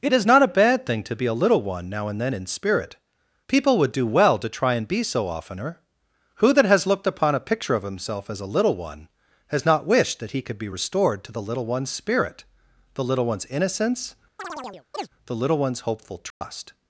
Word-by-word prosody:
It 280 0 0
is 255 -5 +4
not 260 +5 +8
a 270 - +7
bad 240 +6 +4
thing 110 -3 -3
to 115 - -7
be 125 - -3
a 115 0 -2
"little - - +4
one" 90 -2 -7
now 105 +1 -5
and 105 +2 -6
then 130 +2 -1
in 95 -7 -7
spirit. 205 - -2 0.5
People 270 -2 +4
would 135 -2 +2
do 130 -3 -1
well 190 - +5
to 115 - -6
try 125 +3 0
and 115 -2 -4
be 230 +6 -1
so - - -2
oftener. - - -9 0.5
Who 230 +6 +5
that 275 -1 +7
has 195 -1 +5
looked 195 0 0
upon 155 -5 +1
a 135 - 0
picture 225 +1 -2
of 110 - -1
himself 100 +1 -8
as 105 -2 -8
a 100 +1 -8
"little - - +3
one," 80 -2 -13 0.4
has 150 0 -3
not 155 -3 +4
wished 235 +7 +3
that 110 -2 -10
he 135 - -3
could 120 -3 -10
be 105 -1 -8
restored 100 - -1
to - - -15
the 115 0 -7
"little 115 +4 -5
one's" 130 +3 -3
spirit, - - -2 0.5
the 135 - -4
"little 125 -1 0
one's" 110 -6 -4
innocence, 215 - -2 1.1
the 125 - -6
"little 135 +7 0
one's" 130 -3 -2
hopeful 110 -1 -7
trust? - - -13
130 Hz, 215 wpm, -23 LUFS, -, 1.1 s, not